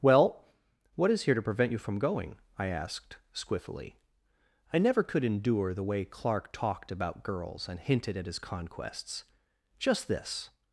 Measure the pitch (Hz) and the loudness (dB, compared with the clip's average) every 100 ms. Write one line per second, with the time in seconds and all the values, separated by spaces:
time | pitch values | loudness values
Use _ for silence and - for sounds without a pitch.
0 | 135 131 151 - - _ _ _ _ - | 10 8 8 2 -20 _ _ _ _ 0
1 | 185 220 - 113 107 107 123 113 - 101 | 2 2 2 2 2 0 0 0 -2 -2
2 | 139 190 82 - _ - 95 85 78 - | 0 -2 -6 -12 _ -6 -4 -2 -6 -10
3 | - - _ - - 95 - - - - | -14 -20 _ -12 -4 -4 -4 -10 -12 -16
4 | _ _ _ _ _ _ _ 170 226 247 | _ _ _ _ _ _ _ 2 4 2
5 | - 165 123 104 113 110 95 92 98 101 | 2 0 2 2 2 2 2 -2 -2 -2
6 | 92 - 120 104 - - 110 95 - 90 | -4 -4 0 0 -4 -4 -2 -2 -8 -4
7 | 87 - - 95 85 - - 90 - 127 | -4 -4 -6 -4 -6 -8 -8 -6 0 0
8 | - 95 87 87 - 92 82 - - - | 2 -4 -6 -8 -8 -6 -6 -8 -8 -10
9 | - - - _ _ _ _ _ 269 240 | -12 -14 -14 _ _ _ _ _ 0 0
10 | - 90 - - - _ _ | 0 -4 -2 -10 -12 _ _